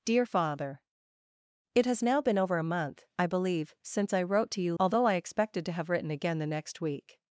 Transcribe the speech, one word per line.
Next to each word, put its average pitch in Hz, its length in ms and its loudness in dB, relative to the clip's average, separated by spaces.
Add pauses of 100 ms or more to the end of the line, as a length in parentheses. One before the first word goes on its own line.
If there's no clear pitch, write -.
DEAR 240 220 2
FATHER: 147 580 -2 (920)
It 247 100 6
has 247 200 0
now 269 160 2
been 220 180 2
over 185 180 2
a 165 140 -2
month, 160 340 -4 (140)
I 175 80 2
believe, 180 560 -2
since - 300 -2
I 185 100 2
wrote 196 300 0
to 196 80 -6
you 170 180 0
although 220 280 4
I 196 80 2
expected 180 500 -2
to 175 80 -4
have 165 160 -4
written 165 200 0
again 160 280 -2
the 156 100 -2
next 156 320 -6
week. 151 400 -6 (140)